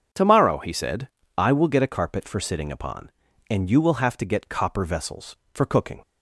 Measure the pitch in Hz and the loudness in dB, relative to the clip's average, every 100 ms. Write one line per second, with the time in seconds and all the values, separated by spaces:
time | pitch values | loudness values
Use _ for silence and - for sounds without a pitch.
0 | _ - 196 220 120 73 82 - 62 90 | _ 0 6 6 6 2 -6 -6 -4 -6
1 | 135 _ _ - 98 143 160 135 131 - | -8 _ _ 0 2 4 2 2 0 -2
2 | 85 101 - 98 - 82 73 67 67 - | -4 -6 -6 -8 -4 -6 -6 -8 -10 -12
3 | - _ _ _ _ 101 92 131 165 123 | -16 _ _ _ _ -2 2 4 4 0
4 | 127 - 95 101 _ - 92 - 85 82 | -2 -2 -4 -4 _ -4 -4 -2 -4 -4
5 | - - - - _ - 139 117 - - | -6 -14 -16 -20 _ -4 0 0 -2 -16
6 | _ _ | _ _